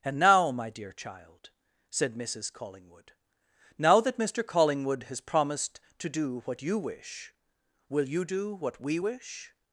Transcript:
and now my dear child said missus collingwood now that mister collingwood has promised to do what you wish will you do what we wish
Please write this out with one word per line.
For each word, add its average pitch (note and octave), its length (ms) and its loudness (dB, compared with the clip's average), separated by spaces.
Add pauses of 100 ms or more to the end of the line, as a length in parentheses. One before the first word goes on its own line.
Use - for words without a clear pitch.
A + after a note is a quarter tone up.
and C3+ 140 -4
now F3+ 320 6
my A#2+ 220 -6
dear G#2 200 -12
child E2+ 600 -16 (400)
said A#2 260 0
missus A#2 320 -8
collingwood F#2 600 -14 (680)
now F3 240 8
that B3 160 -2
mister A3+ 240 -2
collingwood C#3 640 2
has B2+ 180 -10
promised D3 580 0 (200)
to E3+ 100 -6
do C3+ 360 -2
what B2+ 180 -6
you G3 160 -2
wish - 560 -10 (520)
will C#3 220 0
you E3+ 160 0
do G3 300 -4
what D3+ 260 -6
we D3 180 -2
wish G#3+ 560 -6 (200)